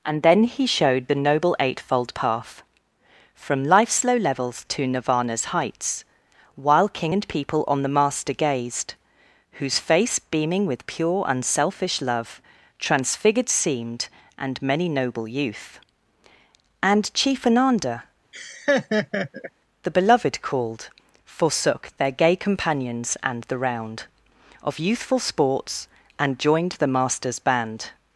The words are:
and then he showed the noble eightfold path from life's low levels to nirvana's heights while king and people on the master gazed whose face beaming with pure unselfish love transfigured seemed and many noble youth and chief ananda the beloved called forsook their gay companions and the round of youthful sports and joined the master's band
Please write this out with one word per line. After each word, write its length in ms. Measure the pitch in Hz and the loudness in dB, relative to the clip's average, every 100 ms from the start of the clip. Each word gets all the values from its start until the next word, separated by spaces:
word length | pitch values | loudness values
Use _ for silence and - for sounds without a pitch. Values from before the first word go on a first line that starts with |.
and 180 | 151 151 | -4 4
then 200 | 165 190 | 6 6
he 200 | 233 - | 4 2
showed 440 | 254 - 147 131 127 | -2 2 2 2 0
the 80 | |
noble 400 | 139 143 151 175 - | 2 4 4 2 2
eightfold 560 | 131 - - 127 123 | -2 -4 -2 0 0
path 480 | - 127 113 - - _ _ _ _ _ _ _ | -2 -2 -2 -6 -20 _ _ _ _ _ _ _
from 320 | _ - 139 139 | _ -2 -2 4
life's 380 | 190 233 - | 4 4 0
low 120 | 247 247 | 0 2
levels 480 | 170 131 123 117 - | 0 -2 -4 -6 -12
to 180 | - 131 | -4 -2
nirvana's 580 | 127 117 123 120 113 | -2 0 0 0 -4
heights 600 | - 175 131 _ - - - _ _ _ _ | -2 -2 -4 _ -8 -8 -14 _ _ _ _
while 340 | - 139 151 202 | -6 4 4 4
king 260 | - 160 | 0 -2
and 140 | 190 - | -2 -2
people 380 | 156 143 156 - | -6 -2 -2 0
on 160 | 143 | 0
the 140 | 139 143 | 2 2
master 380 | 143 - - | 2 0 -6
gazed 600 | 131 151 135 120 - - - _ _ _ _ _ | 0 0 0 -4 -8 -10 -14 _ _ _ _ _
whose 260 | - 135 - | -8 -4 -4
face 400 | - 165 240 - | 2 2 4 -4
beaming 480 | _ 156 156 185 196 | _ -2 0 0 -2
with 200 | 123 - | -4 -8
pure 380 | - 165 190 - | -4 -2 0 -2
unselfish 760 | 127 123 - 156 - 185 - | -2 0 0 0 -2 -6 -2
love 400 | 131 120 113 - _ _ _ _ | -2 -2 -4 -16 _ _ _ _
transfigured 720 | - 147 127 - 214 220 247 | 0 0 0 2 2 2 0
seemed 600 | - 170 127 117 117 - - _ - | -2 0 -2 -6 -8 -10 -12 _ -10
and 240 | 139 127 | -8 -4
many 260 | 135 147 180 | -2 0 0
noble 400 | 139 127 120 110 | 0 -2 -4 -6
youth 520 | 131 131 104 - - _ _ _ _ _ _ _ _ _ _ | -2 -4 -4 -16 -20 _ _ _ _ _ _ _ _ _ _
and 300 | 185 208 202 | 2 2 2
chief 320 | - 269 262 240 | -2 0 2 4
ananda 580 | 233 262 233 131 117 - _ _ - - - - 277 - 214 - 202 156 - - _ _ _ | 4 4 2 0 -6 -12 _ _ -20 -20 -6 0 0 2 -2 -2 -6 -6 -10 -16 _ _ _
the 80 | 175 | 0
beloved 500 | 180 196 240 143 - | 2 6 4 4 -4
called 480 | - 135 117 113 - _ _ _ _ | -4 -4 -4 -8 -16 _ _ _ _
forsook 680 | - 165 - - 117 - _ | 0 0 2 0 -2 -8 _
their 140 | 139 | -4
gay 220 | 131 165 | 4 4
companions 840 | 185 202 196 165 147 123 117 117 - | 4 -2 -2 -2 -2 -4 -6 -6 -4
and 200 | 131 120 | -4 -6
the 140 | 113 127 | -6 -4
round 460 | 127 117 110 110 - _ _ _ _ - | -2 -4 -8 -12 -16 _ _ _ _ -8
of 160 | - - | -8 -2
youthful 400 | 170 240 - 254 | -2 -2 0 -2
sports 680 | - - 135 135 - - - _ _ - | 0 0 2 0 -4 -12 -12 _ _ -4
and 200 | 143 127 | -2 0
joined 340 | 147 160 175 | 2 2 0
the 140 | - 143 | -2 0
master's 520 | 131 131 - 131 - | 2 0 -2 -6 -2
band 520 | - 127 110 110 - - _ | 0 0 -2 -8 -12 -16 _